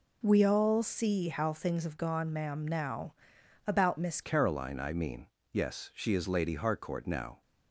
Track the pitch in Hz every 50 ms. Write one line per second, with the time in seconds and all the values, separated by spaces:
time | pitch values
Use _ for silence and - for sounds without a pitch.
0 | _ _ _ _ - 208 208 202 202 196 208 208 214 214 220 226 226 - - -
1 | 233 214 208 196 175 165 139 - 156 160 156 - - 175 170 170 160 165 151 -
2 | 165 165 160 160 165 160 156 156 156 147 143 151 151 151 165 160 151 135 113 -
3 | - - - _ - - - - _ - - _ _ - 175 208 190 180 - -
4 | 175 175 - - - - - 156 131 95 78 69 65 65 69 64 69 73 82 85
5 | 82 71 62 60 69 _ _ _ _ _ - 107 80 67 - - - - _ -
6 | - 117 101 90 82 95 90 90 82 80 80 76 90 113 104 - - - 67 62
7 | 60 90 82 65 57 58 - _ _ _ _ _ _ _